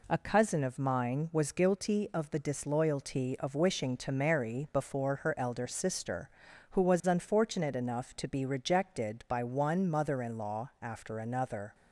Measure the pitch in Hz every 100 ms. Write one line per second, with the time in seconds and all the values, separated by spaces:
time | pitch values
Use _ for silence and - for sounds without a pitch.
0 | - 160 - 202 220 165 131 123 135 131
1 | 123 135 160 156 147 - 185 196 - 208
2 | 208 170 151 156 147 139 143 147 160 139
3 | - 139 127 131 143 139 185 - 135 127
4 | - 135 147 160 113 120 151 139 - 139
5 | 135 139 156 147 123 120 123 - 185 -
6 | - 87 - - - - - - 185 180
7 | 175 175 - 208 220 196 151 127 123 120
8 | - - 143 139 131 139 - 180 196 -
9 | 107 117 - 123 120 131 147 175 190 156
10 | 151 135 117 113 104 107 123 _ 117 110
11 | - 110 110 127 127 110 104 _ _